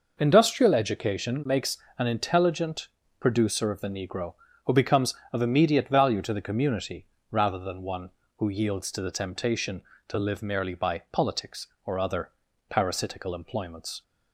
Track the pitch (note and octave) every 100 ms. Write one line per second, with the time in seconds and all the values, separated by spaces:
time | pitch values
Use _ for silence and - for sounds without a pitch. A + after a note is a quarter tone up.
0 | _ _ D3 G3 A3+ - A#3+ B2+ G#2 G2+
1 | A2 G2 - B2 C3 C3+ - - - -
2 | A#2+ A#2 - F3 F3 D#3+ E3 D#3 - _
3 | _ _ C3 A#2 G#2+ - A2 G2 G2+ G2
4 | F#2 F#2+ F2 - _ _ - C3 B2+ C#3
5 | B2+ - - A#2+ A#2+ C3+ D#3+ D3 A#2 C#3
6 | C3+ G#2 F2+ G#2 G2 G#2+ D3 G#2+ - E2+
7 | _ _ _ A2 G#2 F#2 F#2 F#2 F#2 F#2
8 | F2+ _ _ _ G#2+ G2 G#2+ G2 - -
9 | F#2 - F#2+ F2+ A#2+ A2+ - F#2 _ -
10 | - G#2 G2+ G2 G#2 G2 F#2 F2 F#2 E2+
11 | _ - B2 - - - - _ - F#2
12 | F#2+ F#2 - _ _ _ _ - F#2 -
13 | G2+ - F#2+ F2 F2 A2+ F2+ E2 - -
14 | _ _ _